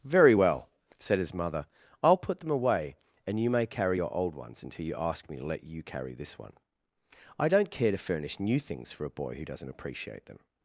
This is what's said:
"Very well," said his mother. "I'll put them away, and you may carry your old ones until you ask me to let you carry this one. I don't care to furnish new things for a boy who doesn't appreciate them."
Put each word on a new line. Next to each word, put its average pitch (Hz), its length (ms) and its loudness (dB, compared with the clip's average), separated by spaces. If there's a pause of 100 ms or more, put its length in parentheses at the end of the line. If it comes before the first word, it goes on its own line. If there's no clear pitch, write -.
"Very 143 320 10
well," 92 360 4 (280)
said - 220 0
his 85 160 -2
mother. 82 320 -4 (360)
"I'll 175 140 6
put - 240 -6
them 160 100 -8
away, 120 460 0 (300)
and 107 140 -2
you 117 100 2
may 120 160 2
carry 92 320 0
your 87 160 -2
old 87 240 -2
ones 60 260 -12
until 80 240 -10
you 80 120 -4
ask 80 320 -4
me 71 80 -10
to 65 80 -10
let 78 180 -6
you 80 180 -10
carry 64 320 -10
this 71 240 -12
one. 52 160 -16 (840)
I 151 100 0
don't 196 220 2
care 113 220 0
to 95 60 -2
furnish 78 420 -4
new 110 200 0
things 64 320 -10
for - 120 -8
a 71 60 -6
boy 64 260 -6
who 76 80 -10
doesn't 69 260 -10
appreciate 57 560 -12
them." - 140 -20 (240)